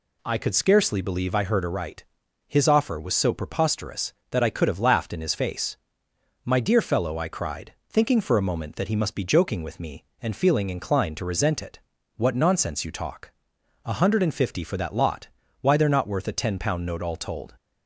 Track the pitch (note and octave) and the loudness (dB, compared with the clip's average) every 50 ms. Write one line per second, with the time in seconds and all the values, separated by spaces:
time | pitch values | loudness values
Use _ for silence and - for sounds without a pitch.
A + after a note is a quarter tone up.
0 | _ _ _ _ _ B2 A#2 A2 - A#2 G2+ - - F#3 G3 G#3 G3 - G#2+ G2 | _ _ _ _ _ -2 -2 0 0 0 -2 2 4 6 6 6 6 4 -2 -2
1 | F#2+ G2 F2+ F2+ F2+ F#2 F#2 G#2 G2+ F2+ A2 G2 F2 F2 F2 F#2+ E2+ D#2 - - | 0 0 0 0 0 0 0 0 0 2 0 0 0 0 -4 -4 -6 -6 -10 -14
2 | _ _ _ _ _ _ _ _ _ _ - D3 C3+ D#3 D3 D3 - - F2 D2+ | _ _ _ _ _ _ _ _ _ _ 0 2 4 6 4 4 2 0 -8 -6
3 | D#2 D#2 - - - B2+ - - G#2 - - - D#3+ D#3 - - - C2 - - | -4 -4 -2 0 0 0 0 -2 -6 -6 0 0 0 0 0 -4 -8 -10 -8 -8
4 | - - _ _ _ _ - B2+ A#2+ A2+ - - F3 B2 E2+ F#2 A2 B2+ A#2+ F2 | -8 -8 _ _ _ _ -2 0 0 0 0 0 0 0 0 2 4 4 4 4
5 | - - - D#2+ D#2+ D#2 - - C3 G2+ E2 - - - - _ _ _ _ _ | 2 -4 -8 -6 -4 -6 -4 -2 -4 -4 -4 -6 -8 -8 -8 _ _ _ _ _
6 | _ _ _ _ _ _ _ _ _ B2 B2+ C3 A#2 - A#3 A#3 - - - G#2 | _ _ _ _ _ _ _ _ _ 0 0 0 2 4 4 2 4 2 0 0
7 | F2 D#2 D#2+ D#2+ E2 E2 - - F#2+ D#2 D2+ D#2 - - _ _ _ _ - A3 | 0 -2 -2 -4 -6 -6 -6 -6 -6 -6 -6 -8 -12 -16 _ _ _ _ 2 2
8 | A3+ - B3+ A#3 - - B2 G#2 G2 F#2 F2 D#2+ D#2+ D2+ - - G2+ F#2 G#2+ G#2 | 4 4 2 2 4 4 2 4 4 2 -2 -2 -4 -6 -4 -6 -2 -2 0 0
9 | G#2+ - _ - F#2+ F#2 - D#3+ F#3 - A#2 F2 D#2 D#2 - - E2+ D#2 C#2+ - | 0 -2 _ -6 -2 2 4 4 4 2 -2 -6 -6 -8 -8 -8 -10 -10 -10 -12
10 | _ _ _ _ - A2+ G2+ - - F#3 D3+ G#2+ G2+ F#2+ F2+ F2+ - - D3 C#3 | _ _ _ _ -8 -8 -4 2 2 2 2 2 0 -2 -4 -6 -2 0 0 2
11 | G#2+ D#2+ D#2 - F#2+ F2 F2+ F2 C#3 D#3 D#3 - G2 - - - _ _ _ _ | 2 0 -4 -6 -4 -4 -2 0 0 0 0 -2 -6 -12 -16 -20 _ _ _ _
12 | _ _ _ - A2 C3 - B2 C#3+ F3+ F#3+ - - E2 D2+ - - D#2+ - - | _ _ _ 0 0 0 2 2 2 2 2 2 -2 -4 -4 -6 -8 -8 -6 -6
13 | F2 D2 - - - - _ _ _ _ _ _ _ _ _ _ _ A#2+ G#2+ A2 | -8 -8 -8 -12 -20 -20 _ _ _ _ _ _ _ _ _ _ _ -6 0 2
14 | D#3+ G#3 G#3 G#3 F#3+ E3 - - C3+ - - - E2 - - F2+ F2+ D#2 E2 A2+ | 2 2 4 2 2 0 2 0 -2 0 0 -8 -6 -6 -4 -4 -4 -4 0 0
15 | C3+ G#2+ - - - - _ _ _ _ _ _ - C3+ C#3+ D3+ D#3 D3 C#3+ C#3 | 0 0 0 -4 -14 -20 _ _ _ _ _ _ 2 2 4 4 4 4 4 2
16 | - G2+ G2+ F#2+ - A2+ G2 - - A2+ G2 F#2 - A2 F#2 F2 F2 F2 E2+ E2+ | 0 0 -4 -4 -2 -4 -4 -2 -2 -2 -2 -2 -2 -2 -2 -2 -2 -4 -4 -4
17 | F2 E2+ E2 - - - E2+ D2 A1 - - _ _ _ _ _ _ | -4 -6 -6 -6 -6 -8 -8 -8 -8 -12 -18 _ _ _ _ _ _